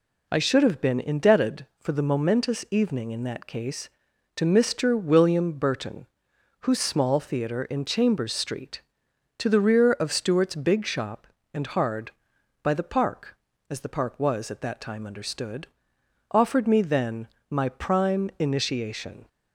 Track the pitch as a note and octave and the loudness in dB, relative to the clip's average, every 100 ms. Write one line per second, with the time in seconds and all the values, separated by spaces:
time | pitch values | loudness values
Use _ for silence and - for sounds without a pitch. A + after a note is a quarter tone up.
0 | _ _ _ D#3 - C4+ C#4 D3+ C3+ B2 | _ _ _ -2 4 4 4 2 0 0
1 | - D3 G3+ G#3+ A2+ D3 C#3+ _ - C#3+ | -2 2 6 6 2 -4 -18 _ -4 -2
2 | C#3+ C#3+ D#3 A3+ A#3+ A3+ - G#3 G#3+ B2+ | 0 0 2 2 0 -6 -2 0 0 -2
3 | A2+ A2+ B2 A#2 - A#2+ A#2+ - - _ | -6 -6 -6 -8 -10 -8 -8 -8 -14 _
4 | _ _ _ - E3 G3+ A#3+ - B3 A#3 | _ _ _ -2 4 4 2 0 0 0
5 | E3 D#3+ E3+ F3 F3 D3 C#3 C3 - - | 4 6 6 4 0 -2 -2 -2 -8 -14
6 | - _ _ _ _ _ - - - D3+ | -18 _ _ _ _ _ -2 0 0 0
7 | B2+ C#3+ - C3 A2+ A#2 - C#3 C#3+ - | 2 0 0 -6 -4 -6 -6 -6 -4 2
8 | A#3+ F#3+ A2+ - - A2+ - - _ _ | 2 2 -2 -6 -6 -8 -10 -18 _ _
9 | _ _ _ - A3 G#3+ G3+ A3+ A#3+ - | _ _ _ -4 2 4 4 6 4 2
10 | D#3 - - F3+ F#3 D3+ C#3 G#3+ G3+ - | -2 -2 0 2 0 -2 0 0 -2 -6
11 | G#2+ A2+ _ _ _ D3+ C#3+ F#3+ C3 A2 | -6 -10 _ _ _ -8 -4 -2 -2 -4
12 | A#2 _ _ _ _ _ D3 D3+ - C4 | -10 _ _ _ _ _ -2 -2 -2 0
13 | G#3 - - _ _ _ _ C#3 C3+ - | 0 -2 -20 _ _ _ _ -10 -8 -4
14 | B2 - C#3+ A2+ A2 G#2+ A#2+ A2+ - A2 | -4 -2 -2 -2 -6 -8 -8 -8 -10 -10
15 | G#2+ G2+ G#2 - A#2 A#2+ - _ _ _ | -10 -10 -12 -8 -8 -10 -14 _ _ _
16 | _ _ _ G#3 A#3 C4+ A3+ A3 F3 C#3+ | _ _ _ 2 2 2 4 2 4 0
17 | A#2+ A2+ A2+ _ _ C#3+ C3+ - - F#3 | 0 -6 -12 _ _ -4 -4 -6 -2 0
18 | F#3+ F#3+ G3 _ D3 C#3 - B2+ A2 - | 2 0 -4 _ -2 0 -2 -4 -6 -8
19 | - F#2 A2 _ _ | -12 -14 -20 _ _